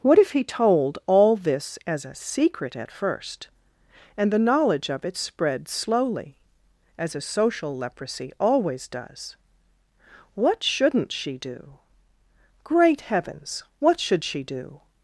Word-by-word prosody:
What 285 +5 +7
if 420 -2 +8
he 280 -2 +1
told 175 - +2
all 205 +4 +7
this 155 -9 -3
as 155 -5 -4
a 130 - -15
secret 320 +5 -1
at - - -10
first, - - -6 0.7
and 205 0 +2
the 215 - +3
knowledge 235 - +3
of 135 +2 -5
it 180 +1 -6
spread 150 -5 -3
slowly, 225 - -2 0.6
as 165 -2 -5
a 145 - -6
social 210 - -1
leprosy 130 +1 -9
always 210 - +1
does. 125 -1 -12 1.0
What 350 - +1
shouldn't 265 -3 +2
she 135 -3 -5
do? 135 +2 -13 0.8
Great 330 -2 +5
heavens! - - -5 0.2
what 335 +3 +4
should 185 - +1
she 145 -3 -4
do? 135 +4 -11
185 Hz, 135 wpm, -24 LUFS, -, 1.0 s, if